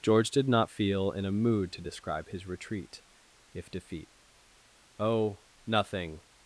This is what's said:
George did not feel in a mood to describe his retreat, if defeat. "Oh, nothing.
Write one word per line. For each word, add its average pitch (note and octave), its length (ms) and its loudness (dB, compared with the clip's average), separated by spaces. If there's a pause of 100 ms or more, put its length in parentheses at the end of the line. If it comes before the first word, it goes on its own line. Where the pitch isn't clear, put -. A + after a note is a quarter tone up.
George A2 300 4
did C3+ 180 2
not A#2 220 4
feel G2 420 0
in G2 140 -4
a G2 80 -2
mood G#2+ 400 2
to - 100 -12
describe E2 480 -8
his F#2 180 -10
retreat, F#2 540 -10 (520)
if - 180 -12
defeat. F2 380 -12 (920)
"Oh, G#2+ 420 0 (240)
nothing. F#2+ 560 -2 (240)